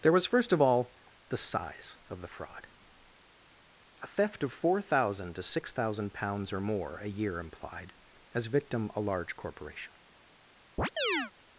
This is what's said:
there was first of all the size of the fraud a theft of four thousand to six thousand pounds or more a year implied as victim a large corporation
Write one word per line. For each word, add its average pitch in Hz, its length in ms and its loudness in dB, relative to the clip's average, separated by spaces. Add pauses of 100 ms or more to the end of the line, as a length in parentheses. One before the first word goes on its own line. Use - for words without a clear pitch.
there 160 100 8
was 175 140 6
first 247 260 4
of 156 120 6
all 123 300 6 (360)
the 123 100 -2
size - 600 -4 (120)
of 92 120 -8
the 85 60 -12
fraud - 400 -12 (1300)
a - 40 -10
theft - 360 0
of 135 100 -2
four 185 280 2
thousand 101 560 0
to 92 60 -6
six - 300 0
thousand 107 420 0
pounds 101 400 -2
or 95 80 -2
more 95 400 -2
a 104 60 -4
year 101 300 -2
implied 87 540 -10 (420)
as 117 120 -2
victim 113 500 0
a 107 60 0
large 95 340 -2
corporation - 560 -10 (1700)